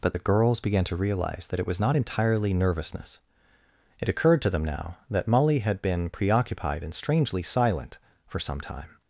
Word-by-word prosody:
But 90 0 0
the 90 - -3
girls 110 +5 +3
began 100 -3 +1
to 85 - -4
realize 95 -2 -2
that 90 - -3
it 90 - -2
was 90 0 -1
not 130 +8 +2
entirely 110 -6 +1
nervousness. 90 -3 -1 0.8
It - - -4
occurred 165 -3 +4
to 105 - +2
them 80 -3 -1
now 80 +3 -6
that 95 -1 -1
Molly 140 +5 +4
had 100 -2 -2
been 90 -3 -2
preoccupied 110 +5 0
and 80 +2 -9
strangely 145 - +1
silent 115 - +1 0.3
for - - -6
some - - -2
time. - - -11
100 Hz, 185 wpm, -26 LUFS, 90-115 Hz, 0.8 s, occurred